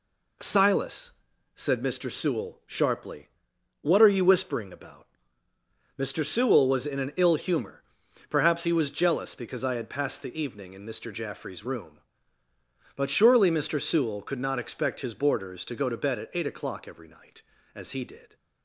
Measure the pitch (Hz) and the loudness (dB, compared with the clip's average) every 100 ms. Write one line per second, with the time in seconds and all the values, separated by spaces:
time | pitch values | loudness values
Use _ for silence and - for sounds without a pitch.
0 | _ _ _ _ - 202 202 180 90 - | _ _ _ _ 4 6 4 0 -2 -6
1 | - _ _ _ _ - - 123 131 - | -6 _ _ _ _ -4 -2 0 -2 -2
2 | 127 - 151 117 95 - _ - 143 120 | 0 2 2 0 -6 -10 _ 0 0 0
3 | 101 78 - _ _ _ _ _ 147 196 | -6 -14 -16 _ _ _ _ _ 0 6
4 | 214 196 180 185 - 131 98 87 82 73 | 6 6 4 4 2 -6 -8 -14 -18 -20
5 | _ _ _ _ _ _ _ _ _ - | _ _ _ _ _ _ _ _ _ -6
6 | 135 - 143 226 254 160 131 131 135 139 | -4 2 4 4 6 4 4 2 -2 -4
7 | 135 - 180 156 - 165 95 - _ _ | -6 0 2 2 0 -2 -2 -14 _ _
8 | _ - - 147 160 170 170 170 143 - | _ -20 -4 2 2 2 0 0 0 0
9 | 175 147 92 - 117 123 127 123 110 135 | 0 0 -4 -8 -8 -6 -4 -4 -6 -6
10 | 139 - 131 160 143 107 92 95 104 110 | -4 -4 -6 -6 -8 -8 -14 -14 -10 -8
11 | 120 98 107 98 101 92 110 127 82 73 | -8 -10 -10 -10 -12 -10 -8 -8 -10 -20
12 | _ _ _ _ _ _ _ _ _ - | _ _ _ _ _ _ _ _ _ -6
13 | 139 - 226 247 190 160 - 147 - 165 | 0 6 6 6 4 2 -2 0 2 2
14 | 117 104 - 127 135 131 - - 147 - | 0 -6 -8 -6 -4 -4 -6 -4 -4 -4
15 | 123 104 143 120 95 92 - - 139 78 | -8 0 0 0 -4 -10 -10 -4 -4 -2
16 | 143 113 110 175 143 - 139 98 - 85 | -4 -4 -6 -6 -6 -6 -8 -8 -12 -16
17 | 82 - - - _ _ _ 107 90 135 | -20 -20 -20 -20 _ _ _ -10 -6 -6
18 | 120 - - _ _ _ | -8 -14 -20 _ _ _